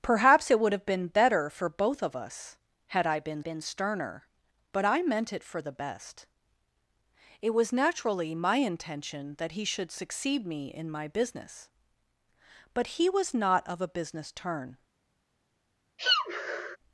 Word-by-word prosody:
Perhaps 265 +6 +8
it - - +7
would 220 -2 +3
have 205 0 -3
been 190 -3 -1
better 190 -4 +5
for 175 +3 -3
both 205 - 0
of - - -2
us - - -10 0.3
had 180 -2 +1
I 155 -1 +2
been 150 -1 -8
been 160 +1 -8
sterner, 195 +6 -4 0.5
but 195 0 +1
I 205 +11 +4
meant 225 - 0
it - - -7
for 170 - -7
the 145 -2 -8
best. 140 +1 -10 1.1
"It 225 - +1
was 230 -1 +3
naturally 235 - +1
my 180 +7 +2
intention 150 - -4
that 165 +1 -6
he 215 - -5
should 190 -3 -2
succeed 275 +7 -3
me 150 -5 -8
in 160 0 -8
my 150 0 -6
business, 235 +10 -5 1.0
but 245 +4 -2
he 340 +2 +4
was 380 -3 0
not 190 -6 +3
of 180 +1 -8
a 185 - -1
business 165 -4 -8
turn. 140 -8 -7
185 Hz, 150 wpm, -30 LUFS, 160-230 Hz, 1.1 s, Perhaps